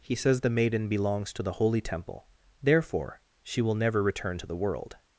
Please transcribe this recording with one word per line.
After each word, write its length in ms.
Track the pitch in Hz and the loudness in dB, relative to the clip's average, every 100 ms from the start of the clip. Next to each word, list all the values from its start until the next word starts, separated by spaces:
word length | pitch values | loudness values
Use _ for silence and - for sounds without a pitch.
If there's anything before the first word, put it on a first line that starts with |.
"He 140 | - | -4
says 260 | 123 139 131 | 0 2 2
the 80 | 127 | 2
maiden 380 | 117 117 110 107 | 2 2 2 0
belongs 440 | 104 101 104 101 | 0 0 -2 -4
to 100 | - | -4
the 100 | 98 | -6
holy 260 | 87 110 113 | 2 2 2
temple, 480 | - 85 - - _ _ _ _ | -2 -8 -8 -14 _ _ _ _
therefore 600 | 135 160 160 87 65 - _ _ | 2 2 2 -4 -4 -12 _ _
she 180 | - - | -6 0
will 140 | 113 | 2
never 260 | 107 113 107 | 2 2 4
return 380 | 101 - 98 90 | 2 0 -6 -6
to 80 | - | -6
the 100 | 87 | -4
world. 400 | 98 67 - - _ | -2 -2 -8 -16 _